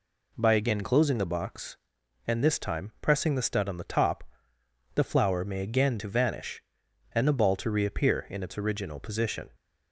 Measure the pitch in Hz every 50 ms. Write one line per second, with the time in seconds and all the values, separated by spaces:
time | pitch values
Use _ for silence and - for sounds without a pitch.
0 | _ _ _ _ _ _ _ - 113 113 110 110 107 117 110 104 98 - 127 143
1 | 160 143 131 113 98 82 87 85 87 - _ - - - - _ _ _ _ _
2 | _ _ _ _ _ - 117 117 123 156 - - - - 85 80 90 107 _ _
3 | - - 151 - - 160 143 131 117 - - 113 98 98 90 87 85 - - 151
4 | 131 85 85 - - - - _ _ _ _ _ _ _ _ _ _ _ - -
5 | 139 - - 143 110 98 92 90 92 101 98 95 98 104 117 131 135 139 123 104
6 | - 101 101 120 127 113 76 - - - - - _ _ _ _ _ _ _ _
7 | _ _ _ 117 127 151 143 120 110 95 95 - - 110 107 107 101 101 - -
8 | 143 127 85 67 - - - 98 95 90 - - 101 107 104 104 101 80 76 73
9 | - - 101 110 117 110 - - - - - _ _ _ _ _ _ _